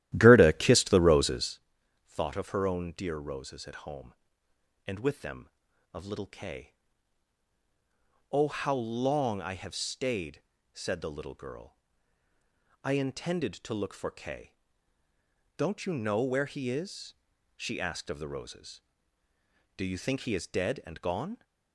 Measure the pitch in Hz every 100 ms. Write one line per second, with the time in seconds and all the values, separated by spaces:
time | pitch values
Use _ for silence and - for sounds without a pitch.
0 | _ 90 117 120 80 - - 120 - 95
1 | 85 73 69 62 - - _ _ _ _
2 | _ - 78 101 95 101 95 90 87 82
3 | 92 76 73 69 67 80 - - - 69
4 | 62 - _ _ _ _ _ _ - 98
5 | 131 - 76 65 - _ _ _ _ 85
6 | 98 104 98 - 98 65 60 _ _ _
7 | _ _ _ _ _ _ _ _ _ _
8 | _ _ _ 139 147 - 147 135 113 117
9 | 131 147 127 101 85 92 95 - - -
10 | 131 113 78 - _ _ _ - - 90
11 | 82 73 71 65 67 58 58 _ _ _
12 | _ _ _ _ _ _ _ _ 135 139
13 | 135 - 170 175 127 92 - 110 101 -
14 | 82 - 87 64 - _ _ _ _ _
15 | _ _ _ _ _ - 147 208 196 151
16 | 107 104 131 131 143 143 123 131 196 -
17 | - _ _ _ _ _ - 104 90 78
18 | - 73 73 69 60 50 - - _ _
19 | _ _ _ _ _ _ _ - 95 92
20 | - 135 - 95 - 98 92 - - 82
21 | 90 92 165 240 _ _ _